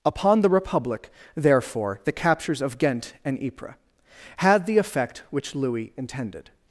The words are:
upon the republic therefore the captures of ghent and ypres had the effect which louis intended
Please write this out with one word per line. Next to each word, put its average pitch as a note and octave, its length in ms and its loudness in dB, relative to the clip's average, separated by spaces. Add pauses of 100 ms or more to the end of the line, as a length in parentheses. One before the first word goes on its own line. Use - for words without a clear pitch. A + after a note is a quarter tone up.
upon G3+ 360 2
the G3+ 80 4
republic E3 640 -2 (240)
therefore B2 680 2
the D3+ 60 0
captures D#3 500 0
of B2+ 160 -4
ghent B2+ 360 -2 (120)
and C3+ 160 -4
ypres - 340 -10 (640)
had F#3+ 280 4
the G#3+ 120 2
effect D3 520 0
which - 260 -6
louis A#2+ 420 -4
intended A#2+ 540 -10 (200)